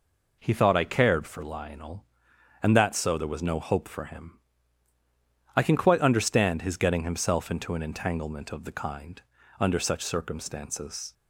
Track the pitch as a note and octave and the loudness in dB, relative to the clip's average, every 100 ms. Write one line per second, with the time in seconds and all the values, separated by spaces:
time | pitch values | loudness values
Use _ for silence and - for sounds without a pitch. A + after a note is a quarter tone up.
0 | _ _ _ _ - G#2+ G#2 F2+ E2 - | _ _ _ _ -2 4 4 4 2 2
1 | B2 D#2+ - - D2+ D#2 D2+ D2 D#2 G2+ | 4 2 -2 -12 -10 -10 -10 -14 -12 -14
2 | _ _ _ _ _ _ G#2+ A2 G#2 - | _ _ _ _ _ _ 4 6 6 0
3 | F#2 E2 D#2 D2+ F2 D#2+ - F#2+ - - | 0 0 -2 -2 -2 -2 0 -2 -2 -10
4 | D2+ D#2+ E2 - _ _ _ _ _ _ | -10 -12 -16 -20 _ _ _ _ _ _
5 | _ _ _ _ _ - - D#3 F#3 E3+ | _ _ _ _ _ 0 2 4 6 6
6 | C3+ A#2 - A#2 G2 D#2+ F2+ F2 F2+ F2 | 4 4 2 2 2 0 -4 0 2 2
7 | E2 E2 - E2+ - E2+ - E2+ D#2 D#2 | -2 -2 0 0 0 -6 -4 -4 -4 -4
8 | F#2 E2 D#2 D2+ D2 D2+ - - D#2 C#2+ | -4 -2 -4 -8 -10 -12 -10 -8 -8 -8
9 | D#2 F2+ _ _ _ - G2 E2+ - D#2+ | -14 -18 _ _ _ -2 0 2 0 -4
10 | - F2 - D#2 - D#2 C#2+ - C#2+ - | -2 -4 -4 -10 -8 -10 -10 -10 -10 -12
11 | - _ | -14 _